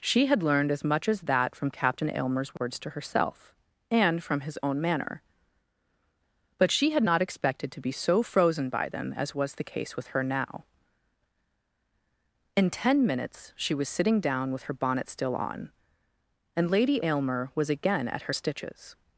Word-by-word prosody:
She 255 Hz, +3 st, +5 dB
had 285 Hz, -6 st, +3 dB
learned 145 Hz, -2 st, +3 dB
as 145 Hz, 0 st, -2 dB
much 150 Hz, +5 st, +1 dB
as 220 Hz, -2 st, +2 dB
that 130 Hz, -5 st, +2 dB
from 140 Hz, -, -2 dB
Captain 135 Hz, +3 st, 0 dB
Aylmer's 130 Hz, 0 st, -2 dB
words 125 Hz, -1 st, -4 dB
to -, -, -8 dB
herself, -, -, -3 dB, 0.4 s
and 170 Hz, -7 st, +4 dB
from 145 Hz, -2 st, -1 dB
his 150 Hz, +1 st, -9 dB
own 140 Hz, 0 st, 0 dB
manner. 165 Hz, -2 st, -2 dB, 1.4 s
But 185 Hz, 0 st, +5 dB
she 300 Hz, +2 st, +4 dB
had 300 Hz, -6 st, +3 dB
not 170 Hz, -5 st, +4 dB
expected 145 Hz, -6 st, -2 dB
to 145 Hz, -, -12 dB
be 130 Hz, -, -2 dB
so 175 Hz, +9 st, +2 dB
frozen 165 Hz, -, +3 dB
by 120 Hz, -, -2 dB
them 65 Hz, 0 st, -6 dB
as 145 Hz, -, -4 dB
was 140 Hz, 0 st, -2 dB
the -, -, -5 dB
case -, -, -7 dB
with -, -, -7 dB
her 135 Hz, -, -1 dB
now. 135 Hz, 0 st, -3 dB, 1.9 s
In 195 Hz, -2 st, +5 dB
ten 260 Hz, +6 st, +3 dB
minutes 125 Hz, -, -5 dB
she -, -, 0 dB
was 140 Hz, -3 st, -2 dB
sitting 215 Hz, +4 st, +2 dB
down 130 Hz, -4 st, -1 dB
with 130 Hz, 0 st, -5 dB
her 145 Hz, -, -5 dB
bonnet 130 Hz, -1 st, -1 dB
still 130 Hz, -2 st, -3 dB
on, -, -, -6 dB, 0.8 s
and 170 Hz, +1 st, +2 dB
Lady 240 Hz, +7 st, +3 dB
Aylmer 135 Hz, -5 st, 0 dB
was 150 Hz, -1 st, 0 dB
again 150 Hz, -2 st, +1 dB
at -, -, -5 dB
her -, -, -3 dB
stitches. -, -, -5 dB
145 Hz, 175 wpm, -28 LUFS, 130-185 Hz, 1.9 s, She